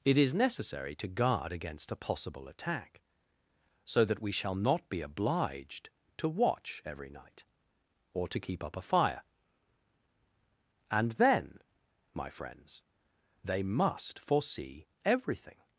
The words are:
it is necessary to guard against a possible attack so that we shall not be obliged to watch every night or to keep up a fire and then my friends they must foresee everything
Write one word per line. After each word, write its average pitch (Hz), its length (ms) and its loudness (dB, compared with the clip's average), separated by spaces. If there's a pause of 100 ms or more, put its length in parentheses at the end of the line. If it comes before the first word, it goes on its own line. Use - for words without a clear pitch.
it 135 140 6
is 135 160 6
necessary 76 600 0
to - 120 -6
guard 95 440 2
against 82 400 -6
a 110 40 -2
possible 69 520 -6
attack - 540 -8 (840)
so - 200 4
that 104 160 -2
we 104 100 -2
shall 95 240 -2
not 120 340 2
be 87 120 -2
obliged 78 880 -2 (280)
to - 100 -2
watch - 580 -2
every 69 240 -8
night - 340 -18 (720)
or 90 140 -2
to - 120 -2
keep 90 240 -4
up 76 120 -8
a 92 60 -6
fire 120 420 2 (1700)
and 110 240 2
then 147 460 4 (540)
my 67 160 -6
friends - 520 -12 (640)
they 98 180 0
must 120 560 0
foresee 76 680 -2 (180)
everything - 560 -2 (180)